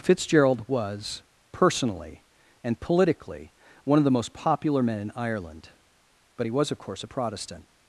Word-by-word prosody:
Fitzgerald 145 -9 +4
was 105 -6 -4 0.3
personally - - 0 0.4
and 120 -2 -3
politically 170 -3 0 0.3
one 145 +2 +5
of 150 - +4
the 140 - +4
most 120 -4 +1
popular 150 -4 +1
men 115 -3 -1
in 105 +1 -7
Ireland, 105 -10 -6 0.7
but 120 - -2
he 115 - -4
was, 145 +2 +1
of - - -4
course, 100 -2 -10
a - - -11
Protestant. - - -7
125 Hz, 150 wpm, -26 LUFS, 110-145 Hz, 0.7 s, one